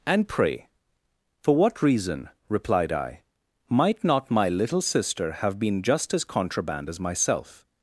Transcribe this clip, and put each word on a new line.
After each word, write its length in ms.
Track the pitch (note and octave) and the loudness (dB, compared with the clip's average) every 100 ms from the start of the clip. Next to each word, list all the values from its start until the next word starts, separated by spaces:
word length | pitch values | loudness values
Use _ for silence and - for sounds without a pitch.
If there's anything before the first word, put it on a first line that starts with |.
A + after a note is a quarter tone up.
And 220 | - G3 G#3 | 2 0 0
pray, 400 | - F2 B1 _ _ _ _ _ _ _ _ | 0 0 0 _ _ _ _ _ _ _ _
for 120 | - | 2
what 280 | D3 G#3+ - | 4 2 2
reason, 460 | D3 A#2+ F2+ C#2+ B1 _ _ | 2 2 -2 -6 -10 _ _
replied 420 | G#2 - F#2 E2+ | -4 0 0 2
I, 300 | D2+ B1+ - _ _ _ _ _ | -2 -6 -12 _ _ _ _ _
might 360 | A#2+ F3 A3 | 2 2 0
not 280 | - C3+ - | 0 0 2
my 160 | A2 F#2+ | 2 2
little 340 | F2 A2+ F3+ | 2 0 0
sister 640 | - B2+ G2 - E2 D#2 | 0 -2 -2 -4 -6 -2
have 160 | G#2 G2 | -4 -2
been 240 | G#2+ G2 | -2 0
just 300 | G2 D#3 - | 0 -2 0
as 100 | F3 | -4
contraband 640 | - G#2+ F2+ - E2 D2+ C#2+ | -2 -4 -2 -4 -4 -6 -8
as 140 | E2+ | -6
myself? 640 | F2+ F2 - F2+ - - _ _ | -6 -2 -2 -2 -4 -20 _ _